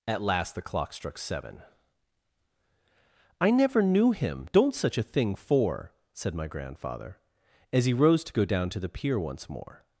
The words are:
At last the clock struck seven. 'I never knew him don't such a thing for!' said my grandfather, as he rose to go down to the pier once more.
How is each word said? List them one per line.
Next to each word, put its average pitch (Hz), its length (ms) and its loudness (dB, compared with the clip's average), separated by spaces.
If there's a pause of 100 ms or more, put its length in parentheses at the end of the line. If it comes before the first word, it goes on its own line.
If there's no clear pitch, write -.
At 107 140 -4
last 92 340 -2
the - 60 -6
clock - 320 -4
struck - 240 -10
seven. 64 440 -8 (1800)
'I 185 120 4
never 262 300 4
knew 196 300 6
him 73 400 -4
don't 254 240 6
such - 220 0
a 120 60 0
thing 107 320 0
for!' 117 580 0 (200)
said 85 220 -6
my 80 120 -6
grandfather, 67 720 -10 (540)
as 127 120 2
he 127 80 2
rose 151 320 4
to - 80 -16
go 104 120 2
down 90 240 -2
to 95 100 -6
the 92 100 -6
pier 135 300 -4
once 69 300 -8
more. 50 360 -14 (160)